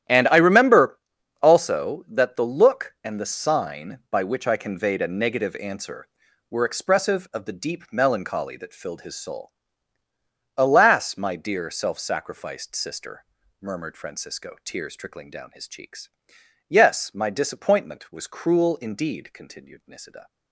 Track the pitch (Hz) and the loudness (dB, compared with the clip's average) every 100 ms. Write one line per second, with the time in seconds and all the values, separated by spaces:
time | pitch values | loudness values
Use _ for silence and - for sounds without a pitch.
0 | - 127 127 165 175 208 262 214 135 - | 4 4 6 6 8 6 8 8 6 0
1 | _ _ _ _ 151 170 - 80 78 151 | _ _ _ _ 6 6 4 -2 -2 -8
2 | - 113 127 - 120 135 240 262 - _ | -6 -2 0 0 -4 6 4 4 -12 _
3 | 110 104 101 - - 151 85 73 82 - | -10 -8 -8 -4 -2 0 -2 -10 -14 -16
4 | _ 104 95 127 127 110 113 92 104 95 | _ -4 -2 -4 -2 -2 -2 -4 -2 0
5 | 85 92 117 117 98 - 101 98 - - | -2 -2 -2 -2 -6 -6 -10 -10 -12 -14
6 | - _ _ _ _ 117 120 - - 190 | -16 _ _ _ _ -4 -4 -4 0 2
7 | - 190 185 113 104 90 156 170 - 110 | 2 -4 -4 -10 -8 -8 -8 -8 -8 0
8 | 135 110 87 87 69 64 - - 90 85 | 0 0 -4 -6 -6 -10 -16 -12 -12 -10
9 | 76 - - 62 - _ _ _ _ _ | -12 -14 -12 -12 -14 _ _ _ _ _
10 | _ _ _ _ _ - 135 151 220 151 | _ _ _ _ _ 0 4 6 6 4
11 | - - 98 90 107 95 82 - 98 80 | -2 -6 -6 -4 -6 -6 -6 -4 -6 -6
12 | - 85 - 78 80 69 - - 71 - | -6 -6 -6 -12 -12 -12 -12 -10 -10 -10
13 | 57 50 _ _ _ _ 98 92 82 - | -16 -18 _ _ _ _ -10 -8 -10 -12
14 | 78 73 - - 90 - - 92 73 - | -12 -12 -12 -12 -14 -16 -10 -8 -8 -12
15 | - - 71 71 64 - - - - - | -14 -14 -14 -16 -16 -18 -18 -18 -18 -20
16 | - _ _ _ _ _ _ 180 226 - | -20 _ _ _ _ _ _ 4 4 4
17 | - 98 107 101 143 127 - 156 - 73 | -10 -6 -4 -2 -6 -4 0 0 0 -18
18 | - 80 - - 165 170 170 156 113 104 | -16 -16 -16 -6 0 2 2 -2 -8 -6
19 | 156 87 - - 69 - 69 67 _ - | -6 -8 -14 -20 -20 -20 -20 -20 _ -20
20 | - - - _ _ | -20 -20 -20 _ _